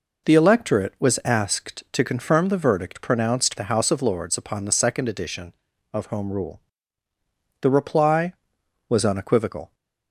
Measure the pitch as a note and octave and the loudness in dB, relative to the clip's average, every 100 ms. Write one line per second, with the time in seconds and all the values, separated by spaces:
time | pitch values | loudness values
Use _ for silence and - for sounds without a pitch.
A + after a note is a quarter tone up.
0 | _ _ - D#3 E3+ A#3 - A#2 F#2+ _ | _ _ 4 6 6 4 4 0 0 _
1 | C3+ - C3+ A2+ G2+ - - - - - | 0 0 0 0 0 -6 -8 -18 -8 -4
2 | B2 B2 - D#3+ F#3+ F#3+ D3 F#2 F2+ - | -2 -4 0 2 2 0 0 0 -4 -12
3 | - A#2 A2+ B2 - - F#2+ A#2 - D3 | -2 0 0 0 -4 -6 -2 0 0 0
4 | B2+ F2 E2+ - - G#2 G2+ - A#2+ - | 0 -2 -6 -8 -6 -8 -4 0 0 0
5 | B2 G2 E2 - F2 _ _ _ _ G#2+ | -6 -6 -8 -8 -14 _ _ _ _ -8
6 | - G#2+ G2+ G2 E2 - _ _ _ _ | -6 -6 -4 -6 -6 -10 _ _ _ _
7 | _ _ _ _ _ _ C3+ C#3 - D#3+ | _ _ _ _ _ _ 2 2 2 2
8 | D3+ D#3+ F3 - _ _ _ _ _ A2+ | 2 2 -2 -10 _ _ _ _ _ 0
9 | A2 G2 - A#2+ G#2 D#2 D#2+ _ _ _ | 2 -2 0 0 0 -10 -16 _ _ _
10 | _ | _